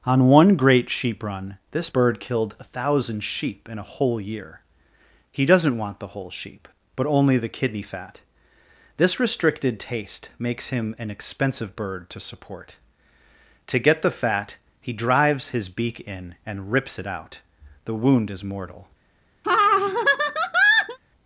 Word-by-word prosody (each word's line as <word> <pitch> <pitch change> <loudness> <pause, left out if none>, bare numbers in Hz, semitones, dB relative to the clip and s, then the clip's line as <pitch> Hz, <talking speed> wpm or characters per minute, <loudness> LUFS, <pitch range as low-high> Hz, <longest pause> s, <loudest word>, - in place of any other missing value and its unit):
On 130 0 +4
one 160 +8 +9
great 130 -5 +4
sheep 115 -5 -2
run 100 -2 -9 0.2
this 165 +2 -2
bird 125 -8 +1
killed 110 0 -3
a - - -16
thousand 125 -5 -3
sheep 105 0 -4
in 110 - -9
a 100 - -13
whole 120 -5 -2
year. 105 0 -11 0.7
He 135 - -1
doesn't 160 -8 +4
want 105 -2 -7
the 100 - -11
whole 95 -3 -12
sheep, - - -11 0.3
but 130 - -2
only 140 -3 +3
the 115 -1 -5
kidney 110 -5 -4
fat. - - -13 0.8
This 180 +5 +2
restricted 160 - 0
taste 110 -4 -8
makes 120 0 -5
him 115 -4 -4
an 110 -3 -8
expensive 115 -1 -4
bird 95 -5 -9
to - - -12
support. - - -13 0.9
To - - +1
get - - +3
the - - +3
fat - - -3 0.2
he 125 - -8
drives 125 +5 +2
his 115 -7 -4
beak 115 +5 -6
in 90 -3 -13
and 100 0 -10
rips 135 0 -1
it - - -9
out; - - -10 0.5
the 115 - -6
wound 115 -3 +2
is 95 +1 -11
mortal. 100 -2 -11
115 Hz, 150 wpm, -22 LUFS, 100-135 Hz, 0.9 s, one